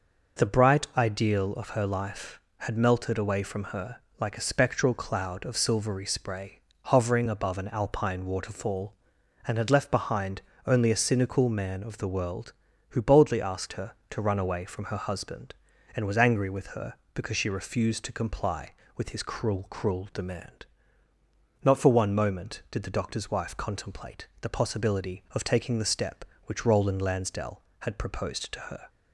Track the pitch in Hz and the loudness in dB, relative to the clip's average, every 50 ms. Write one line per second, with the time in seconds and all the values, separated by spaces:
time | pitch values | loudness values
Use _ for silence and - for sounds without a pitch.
0 | _ _ _ _ _ _ _ - - 104 - 127 127 131 143 151 - - - - | _ _ _ _ _ _ _ 0 0 4 6 6 8 8 8 6 2 0 0 2
1 | 120 113 104 - 113 107 104 101 95 98 - - 107 - - 113 101 98 98 92 | 2 2 2 2 2 2 2 2 0 -2 -4 -6 -8 -6 -2 -2 0 0 0 -2
2 | 98 98 98 - - - - - _ _ _ _ - - 110 113 117 120 123 117 | -4 -6 -8 -12 -14 -14 -16 -20 _ _ _ _ -6 -4 0 2 4 4 4 4
3 | - - 113 113 104 101 98 98 104 - - 107 98 - - 98 92 113 120 - | 2 -2 -2 0 0 0 0 -2 -2 -4 -6 -6 -6 -4 -6 -6 -6 -8 -12 -16
4 | _ _ _ _ - 104 - - - - - - 131 127 - - - 131 117 - | _ _ _ _ -6 -6 -4 -6 -6 -4 2 2 2 2 2 2 2 2 2 0
5 | - - 110 95 95 92 90 95 - - 117 - - - 117 110 104 110 98 95 | -4 -4 -4 -4 -2 -4 -6 -8 -8 -6 -2 -2 0 2 2 0 0 -2 -6 -6
6 | 101 - - - _ - 92 92 98 98 - _ _ _ _ _ _ - - 131 | -4 -4 -6 -6 _ -8 -8 -8 -10 -14 -16 _ _ _ _ _ _ 6 6 6
7 | 113 117 120 120 120 113 107 104 - 95 90 95 92 104 - 107 104 98 - - | 6 6 2 2 2 0 -2 -2 -2 -2 -2 -4 -6 -6 -2 -2 -2 -2 -2 -2
8 | - 98 92 92 92 92 92 92 - - 107 - - 117 98 95 98 104 _ _ | -2 -2 -2 -2 -4 -2 -4 -4 -4 -8 -12 -6 -4 -4 -2 -2 -6 -8 _ _
9 | _ _ _ _ _ _ _ _ - - 117 113 113 110 139 143 - - - - | _ _ _ _ _ _ _ _ -4 -2 0 0 4 4 4 4 4 2 0 0
10 | - - 117 101 98 95 95 - _ _ _ _ _ - 127 123 117 113 110 - | 0 0 -2 -2 -2 -4 -6 -10 _ _ _ _ _ 2 4 4 6 4 4 2
11 | - - 135 123 127 - - 143 127 120 113 104 98 92 95 95 104 117 107 - | 2 2 4 4 2 2 4 2 2 2 2 -2 -2 -4 -6 -6 -8 -10 -8 -6
12 | 107 92 92 95 87 87 90 110 113 - _ _ _ _ _ _ _ _ - 123 | -4 -2 -2 -2 -2 -4 -6 -8 -10 -14 _ _ _ _ _ _ _ _ -4 -2
13 | 107 - 139 151 151 - 120 110 104 95 92 90 - - - - 98 104 - _ | 4 8 10 10 10 8 4 -2 -2 -4 -4 -6 -8 -10 -8 -8 -8 -10 -12 _
14 | _ _ - - 104 104 101 98 92 92 90 87 90 - - - 92 - 104 98 | _ _ -6 -2 0 2 2 2 0 0 -2 -4 -6 -10 -10 -10 -8 -6 -6 -6
15 | - - 101 92 - - - - 120 - - _ _ _ _ _ _ _ - 123 | -4 -4 -4 -4 -6 -10 -10 -12 -12 -18 -20 _ _ _ _ _ _ _ -6 -4
16 | 107 98 101 110 120 123 117 101 101 95 98 98 - - - 110 104 - - _ | -4 0 2 4 4 6 4 2 0 -2 -4 -8 -8 -8 -10 -8 -8 -10 -10 _
17 | _ _ _ - - - 107 - - 110 95 92 - - - 120 113 113 110 - | _ _ _ -8 -6 -4 -4 -2 -2 -2 -2 -4 -6 -4 0 2 2 2 0 -2
18 | - - - - 117 110 - - - 95 85 76 67 - - _ _ _ _ - | -8 -10 -6 -4 -4 -4 -2 -2 -2 -2 -2 -4 -8 -14 -18 _ _ _ _ -8
19 | 113 - - 104 - - - - - 110 101 92 98 - - - - 107 92 92 | -6 -6 -6 -8 -8 -6 -6 -2 -2 -2 -2 -2 -4 -10 -10 -2 0 0 0 0
20 | 95 101 _ - 92 92 92 82 - - - _ - _ _ _ _ _ _ _ | -6 -8 _ -6 -6 -6 -8 -10 -12 -16 -20 _ -20 _ _ _ _ _ _ _
21 | _ _ _ _ _ _ _ _ _ _ _ _ - 135 135 - - 139 120 117 | _ _ _ _ _ _ _ _ _ _ _ _ 2 2 2 6 6 6 6 8
22 | 107 101 101 104 107 104 95 90 - - - - - _ - 117 101 98 95 107 | 4 4 2 2 2 2 0 -4 -8 -10 -12 -14 -16 _ -8 -8 -6 -4 -4 -4
23 | 92 - - 113 101 - 107 95 85 - - - - - 101 - - 104 - - | -4 -4 -6 -8 -4 -2 -4 -4 -4 -4 -8 -8 -6 -6 -6 -6 -8 -12 -12 -12
24 | - - - - - _ _ - - - - - 120 - - 110 110 110 101 95 | -14 -14 -14 -16 -20 _ _ -10 -8 -6 0 0 0 0 0 0 0 2 2 0
25 | 92 92 90 95 _ _ - 117 - - 123 117 - - 120 113 107 - - - | -2 -4 -8 -10 _ _ -6 -6 0 2 2 2 2 0 -2 0 0 0 -2 -2
26 | 107 78 - _ - - _ _ _ - 110 - - 117 107 104 98 101 95 95 | -2 -6 -6 _ -18 -18 _ _ _ -8 -8 0 4 6 6 6 6 4 0 0
27 | 95 95 92 92 92 - - 73 69 - - - _ _ _ _ - 120 104 - | 0 0 0 -2 -4 -4 -6 -6 -8 -8 -10 -14 _ _ _ _ -8 -6 -4 -4
28 | - 101 - - - 80 - - - - - - - - - - - - _ _ | -6 -6 -4 -4 -6 -4 -6 -8 -8 -10 -10 -12 -12 -12 -12 -12 -14 -18 _ _
29 | _ _ | _ _